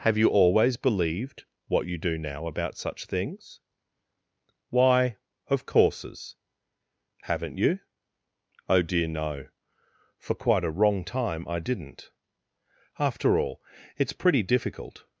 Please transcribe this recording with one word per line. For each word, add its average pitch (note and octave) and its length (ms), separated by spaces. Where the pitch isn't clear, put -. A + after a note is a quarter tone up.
Have A2 160
you A2 120
always G#2 480
believed G2 640
what F2 180
you F2 140
do E2 180
now D2+ 300
about E2 280
such - 300
things?" G#2 540
"Why, B2+ 460
of - 220
courses. - 720
Haven't E2 380
you?" D#3 220
"Oh F#2+ 140
dear E2+ 260
no. D#2 420
For - 160
quite G#2 300
a E2 80
wrong G2 320
time F#2 440
I E2+ 120
didn't. E2+ 500
After B2+ 400
all, C#2 240
it's C3 160
pretty D3+ 300
difficult.... F#2+ 640